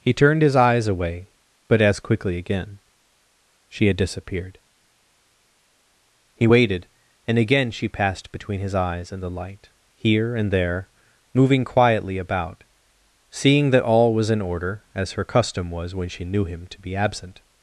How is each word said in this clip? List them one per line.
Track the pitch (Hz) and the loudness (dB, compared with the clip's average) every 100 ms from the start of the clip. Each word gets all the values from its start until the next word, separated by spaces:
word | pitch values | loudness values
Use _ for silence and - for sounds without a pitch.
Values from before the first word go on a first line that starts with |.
He | - | -2
turned | 120 143 160 | 4 4 4
his | 151 | 4
eyes | 135 123 120 110 | 6 4 4 0
away, | 90 85 87 95 _ _ _ _ | -2 -2 -6 -14 _ _ _ _
but | 113 | 4
as | 104 101 | 4 2
quickly | - 110 101 | -2 -2 0
again; | 87 90 98 101 101 _ _ _ _ _ _ _ _ _ | -4 -4 -6 -6 -16 _ _ _ _ _ _ _ _ _
she | - | 0
had | 104 92 | 0 2
disappeared. | 95 - - 92 92 - _ _ _ _ _ _ _ _ _ _ _ _ _ _ _ _ _ | -2 -4 -10 -10 -10 -18 _ _ _ _ _ _ _ _ _ _ _ _ _ _ _ _ _
He | _ | _
waited, | 113 120 113 92 - _ _ _ - | 4 6 4 -2 -8 _ _ _ -2
and | 117 | 0
again | 110 139 123 | 2 2 0
she | - 113 | -4 -8
passed | - 98 90 - | -2 -2 -2 -12
between | - - 98 | -14 -8 -6
his | 98 | -4
eyes | 95 90 87 87 | -2 -2 -4 -10
and | 95 | -10
the | 90 | -10
light, | 87 92 101 _ _ _ | -10 -12 -16 _ _ _
here | _ 113 107 117 120 | _ 0 2 0 -2
and | 104 | 0
there, | 95 87 90 92 _ _ _ _ | 0 0 -4 -8 _ _ _ _
moving | 127 127 135 | 2 4 2
quietly | 120 - 123 110 95 95 | 2 2 4 2 -2 -8
about, | 90 95 85 - _ _ _ _ _ _ _ | -4 -4 -6 -12 _ _ _ _ _ _ _
seeing | - 139 143 143 | 0 2 4 4
that | 127 | 2
all | - 113 117 | 2 2 4
was | 110 110 | 2 0
in | 110 | -2
order, | 90 87 90 107 _ | -2 -4 -6 -8 _
as | 95 95 | -8 -6
her | - | -6
custom | 95 123 - - 87 | 0 0 0 -6 -8
was | 85 87 92 | -8 -8 -8
when | 87 | -8
she | - | -8
knew | 90 101 | -4 -2
him | 90 87 87 | -2 -6 -14
to | - | -14
be | 92 | -8
absent. | 95 104 - 92 - _ _ | -4 -4 -4 -16 -20 _ _